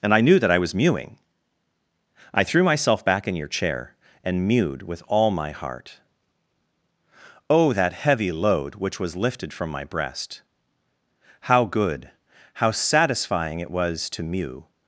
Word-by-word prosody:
And 105 0 +3
I 110 - +7
knew 185 +11 +7
that - - +3
I 90 - +6
was 90 -2 -1
mewing! - - 0 1.1
I - - +3
threw 175 +3 +3
myself 150 - +2
back 95 +1 +1
in 95 - -2
your 75 -4 -7
chair - - -4 0.3
and 90 0 -2
mewed 105 - +1
with 85 0 -10
all 110 +1 +3
my 75 -6 -4
heart. 65 -4 -12 1.5
Oh, 155 -2 +5
that 90 -5 +1
heavy 125 -10 +1
load 80 -4 -1
which 95 +2 -5
was 90 -2 -5
lifted 125 +5 -4
from 85 -2 -7
my 70 -2 -7
breast! 80 0 -7 1.0
How 125 -1 +5
good, 105 -3 -3 0.4
how 115 - +2
satisfying 110 - +1
it 85 - -9
was 85 -2 -3
to - - -7
mew 85 -6 -7
95 Hz, 155 wpm, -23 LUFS, 80-115 Hz, 1.5 s, I